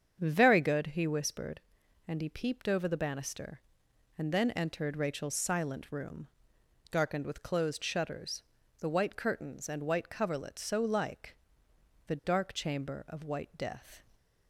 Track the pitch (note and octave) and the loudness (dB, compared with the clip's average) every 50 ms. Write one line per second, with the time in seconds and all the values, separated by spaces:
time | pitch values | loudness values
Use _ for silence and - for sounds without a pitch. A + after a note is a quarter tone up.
0 | _ _ _ - F3 D#3 D3+ F#3 A#3+ C4 A3+ F3 C#3 D3+ D3 D3 D3+ D#3 D3 E3+ | _ _ _ -2 0 2 6 8 10 10 10 8 8 6 2 2 0 -2 -2 0
1 | E3 D#3 D3+ D3+ D3 - - - - - - - _ _ _ _ _ _ _ _ | 0 2 0 0 -2 -2 -4 -4 -6 -6 -8 -10 _ _ _ _ _ _ _ _
2 | _ - E3 D#3 D#3+ D#3 _ - - B3 B3 - - G#3 G3 F#3 F3 F3 E3 D3+ | _ -6 -4 -2 -4 -4 _ -2 -2 -2 -2 -2 0 0 0 2 2 0 0 0
3 | D#3+ D3 C#3 C#3 C#3 - - - - - D#3 - _ _ _ _ _ _ _ _ | 0 -2 -2 -4 -6 -6 -8 -8 -10 -10 -12 -16 _ _ _ _ _ _ _ _
4 | _ _ _ - D#3 D3+ D3+ F#3+ A#3 A#3+ - - E3 D#3+ - - D#3 D3 C#3+ D3+ | _ _ _ -4 -2 0 2 2 2 2 2 0 -2 -2 -2 -2 -4 -4 0 0
5 | D3 C#3+ C#3+ - D3+ C#3+ - - - - F3+ F3 D#3+ C#3+ C3+ - - - D3+ C#3+ | -2 -2 -2 -4 -6 -4 -2 -2 0 0 0 0 0 -2 -4 -8 -8 -8 -8 -6
6 | - - - D#3+ D3+ - _ _ - _ _ _ _ _ _ _ _ - - E3 | -6 -8 -10 -12 -12 -14 _ _ -20 _ _ _ _ _ _ _ _ -2 0 0
7 | D#3 - - D3 C#3 C#3+ D3 - - - F#3 E3+ E3 D#3 C#3+ - - - - F3+ | 2 2 0 -4 -4 -4 -8 -8 -6 -2 0 2 2 0 -2 -4 -6 -2 0 0
8 | D#3+ - - - - - - - _ _ _ _ _ _ _ _ - D#3+ D#3 F3 | -2 -2 -6 -10 -8 -8 -8 -10 _ _ _ _ _ _ _ _ -4 2 2 2
9 | G#3 - - - - A#3 - - - C#3+ C3+ C#3 - - D3+ D3 D3 D3 E3 F3 | 2 2 -2 -2 0 0 0 0 -4 -10 -8 -8 -6 -6 -4 -4 0 2 2 0
10 | - - - - A3 F3+ D#3+ C3+ - - - - - - G#3 G#3+ A#3 A3 G#3+ G#3 | 0 -4 -2 -2 0 0 0 -4 -4 -8 -10 -8 -6 -2 0 0 2 2 2 2
11 | E3 - - _ - - - _ _ _ _ _ _ _ _ _ _ _ _ - | 2 0 -4 _ -16 -20 -20 _ _ _ _ _ _ _ _ _ _ _ _ -20
12 | _ - D#3+ C#3+ _ - F3 F#3+ F#3 - - - - D#3 C#3+ C#3 C3+ C#3 C#3 C#3+ | _ -4 -4 -2 _ 2 2 2 2 -2 -6 -4 -2 0 0 0 -2 -4 -6 -8
13 | - - D#3 D3 D#3+ D3 D3 C#3+ - - - - - - - - - - - - | -10 -10 -12 -10 -6 -4 -4 -4 -4 -8 -6 -6 -4 -4 -4 -8 -14 -20 -20 -20
14 | - _ - _ _ _ _ _ _ | -20 _ -20 _ _ _ _ _ _